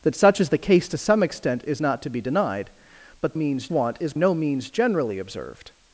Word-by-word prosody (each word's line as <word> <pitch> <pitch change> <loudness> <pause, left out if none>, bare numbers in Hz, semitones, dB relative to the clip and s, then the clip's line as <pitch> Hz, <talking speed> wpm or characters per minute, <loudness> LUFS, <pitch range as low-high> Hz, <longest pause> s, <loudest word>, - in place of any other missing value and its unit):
That 155 - +1
such 200 0 +6
is 185 - +1
the 155 - +3
case 180 +1 +4
to 160 - -4
some 210 +4 +3
extent 125 -6 -2
is 150 0 -4
not 140 -3 -1
to - - -6
be 120 -1 -5
denied; 100 -7 -2 0.5
but - - -3
means 140 -5 -3
want 120 -8 -1
is 160 -4 -4
no 180 +6 +3
means 140 -5 -3
generally 170 - 0
observed. 95 0 -12
150 Hz, 210 wpm, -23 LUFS, 130-180 Hz, 0.5 s, such